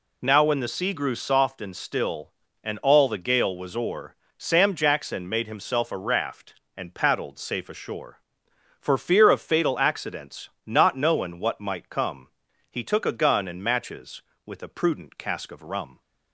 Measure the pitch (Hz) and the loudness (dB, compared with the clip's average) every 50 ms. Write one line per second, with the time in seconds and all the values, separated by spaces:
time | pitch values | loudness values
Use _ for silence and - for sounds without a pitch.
0 | _ _ _ _ - 131 139 147 151 151 147 139 127 117 - - 180 196 190 147 | _ _ _ _ 2 4 6 6 6 4 2 0 -2 -4 -4 -4 -4 -4 -4 -2
1 | 143 135 120 - - - 139 135 135 127 - - 107 95 90 - - - - 131 | -2 -2 -2 -4 -2 0 2 2 2 2 -2 -8 -10 -10 -8 -12 -12 -6 -2 -2
2 | 117 95 85 78 76 _ _ _ _ _ _ _ _ 110 107 101 - 135 147 151 | -2 -2 -2 -6 -10 _ _ _ _ _ _ _ _ -8 -6 -2 4 6 6 6
3 | 139 123 110 95 85 123 127 123 113 98 92 90 92 90 87 117 120 101 82 76 | 6 4 0 -4 -2 0 0 2 2 0 -2 -4 -8 -6 -4 -2 -2 -2 -4 -6
4 | 69 73 _ _ _ _ _ _ - - 165 170 190 208 185 - 156 147 147 151 | -8 -12 _ _ _ _ _ _ -4 0 4 4 4 2 2 0 2 2 2 0
5 | - - 117 95 90 90 110 117 113 107 110 101 - - 123 120 117 - 104 95 | -2 -6 -6 -6 -4 -2 -2 -2 -2 -4 -8 -12 -6 -2 -2 -2 0 -2 -4 -6
6 | 95 113 123 104 76 67 - - - - - _ _ _ _ 98 95 87 _ - | -2 0 0 0 -2 -4 -10 -14 -20 -20 -20 _ _ _ _ -12 -12 -12 _ 0
7 | - 143 131 98 82 71 69 - - - 107 95 87 - 82 - - - 107 82 | 2 2 2 0 -2 -10 -10 -12 -8 -6 -6 -6 -6 -10 -14 -14 -10 -10 -10 -10
8 | 67 62 - _ _ _ _ _ _ _ _ _ _ _ _ _ _ - 139 127 | -10 -14 -18 _ _ _ _ _ _ _ _ _ _ _ _ _ _ 0 0 0
9 | - - 180 202 220 202 143 117 - - 160 165 160 143 127 110 131 147 151 - | 2 2 6 8 8 8 6 4 2 0 0 2 2 0 0 2 0 0 0 -2
10 | - 113 87 80 71 67 - - - - _ _ _ 110 113 143 165 185 - 135 | -8 -8 -8 -8 -12 -12 -16 -16 -16 -18 _ _ _ 0 4 4 4 4 4 2
11 | 135 160 165 127 95 87 85 87 98 113 - _ 104 101 95 90 _ _ - 139 | 2 2 2 2 0 -4 -6 -2 -2 -2 -2 _ -4 -4 -4 -4 _ _ -4 -2
12 | 131 98 73 67 65 _ _ _ _ _ _ _ _ _ _ 127 117 - 208 220 | -2 -2 -4 -8 -16 _ _ _ _ _ _ _ _ _ _ -10 -4 0 -2 0
13 | - 160 131 107 156 147 123 104 95 90 87 90 98 117 123 123 - - 80 69 | 0 -2 -2 2 2 4 4 4 0 -2 -6 -4 -2 0 0 0 -2 -6 -12 -12
14 | 64 - - - _ _ _ _ _ - 98 - 92 82 _ - - 170 143 92 | -12 -16 -18 -18 _ _ _ _ _ -12 -10 -10 -10 -14 _ 0 0 0 0 0
15 | 80 67 - - - 104 90 78 - - 82 71 78 80 95 101 85 65 65 _ | -8 -16 -16 -10 -6 -6 -6 -6 -6 -14 -14 -14 -8 -6 -6 -6 -6 -8 -14 _
16 | _ _ _ _ _ _ | _ _ _ _ _ _